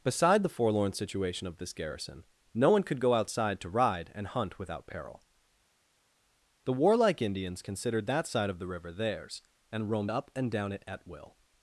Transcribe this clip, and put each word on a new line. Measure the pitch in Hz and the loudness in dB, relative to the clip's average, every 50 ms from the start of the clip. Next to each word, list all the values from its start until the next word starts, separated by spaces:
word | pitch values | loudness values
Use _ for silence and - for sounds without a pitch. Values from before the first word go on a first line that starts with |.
| _ | _
Beside | 131 - - 170 170 196 214 | -2 2 4 6 6 6 6
the | 196 170 | 4 0
forlorn | - - 117 110 107 104 101 98 95 | 0 4 4 4 6 4 4 2 0
situation | - 107 - - 98 95 90 90 - 95 | -2 -6 -4 -2 -2 -2 -2 -2 -4 -6
of | 90 80 | -8 -8
this | - 90 - - | -8 -10 -10 -6
garrison, | - 82 76 - - - - 71 67 - _ _ _ _ _ _ | -6 -6 -6 -6 -8 -10 -12 -12 -16 -18 _ _ _ _ _ _
no | 110 131 165 | 4 6 6
one | 214 208 - | 6 6 4
could | - 151 127 | 0 -2 2
go | 127 123 120 | 4 4 4
outside | 113 104 - - 120 110 104 98 92 | 4 2 0 -2 -2 0 0 -2 -4
to | - 87 | -6 -4
ride | 90 117 127 117 95 87 82 - - | 2 2 2 2 2 -2 -8 -10 -10
and | 101 104 | -10 -10
hunt | 92 - 131 107 87 - | -4 -2 -2 -2 -4 -6
without | - 98 85 82 69 - | -10 -8 -8 -8 -10 -10
peril. | - - 85 73 - - - _ _ _ _ _ _ _ _ _ _ _ _ _ _ _ _ _ _ _ _ _ _ _ _ _ _ _ _ _ | -12 -12 -10 -10 -12 -14 -18 _ _ _ _ _ _ _ _ _ _ _ _ _ _ _ _ _ _ _ _ _ _ _ _ _ _ _ _ _
The | 135 | -2
warlike | 127 127 147 196 220 240 233 208 160 - | 0 4 4 4 6 6 6 4 4 2
Indians | 117 101 98 95 95 90 90 - | -2 -2 0 -2 -4 -4 -6 -8
considered | - - 98 - - 123 113 110 104 | -8 -8 -8 -4 -2 0 0 0 0
that | 107 131 156 165 | 0 -2 -2 -2
side | - - 117 104 101 | -2 -2 0 0 0
of | 95 85 | -2 -6
the | 95 | -6
river | 90 92 87 82 87 | -8 -8 -8 -10 -10
theirs, | 85 92 110 110 95 80 73 - - - _ _ _ _ _ _ | -6 -4 -2 -2 -2 -4 -8 -12 -16 -18 _ _ _ _ _ _
and | - 107 110 101 | -6 -6 -2 -2
roamed | 113 107 104 101 | 0 0 0 0
up | 110 131 - - _ | -2 -4 -6 -6 _
and | 131 131 120 | -4 -4 -2
down | 104 107 101 98 | -2 -2 -2 -4
it | 98 98 - | -6 -8 -8
at | - 98 - _ | -12 -12 -12 _
will. | - 80 71 - - _ _ _ _ _ _ | -16 -16 -16 -16 -20 _ _ _ _ _ _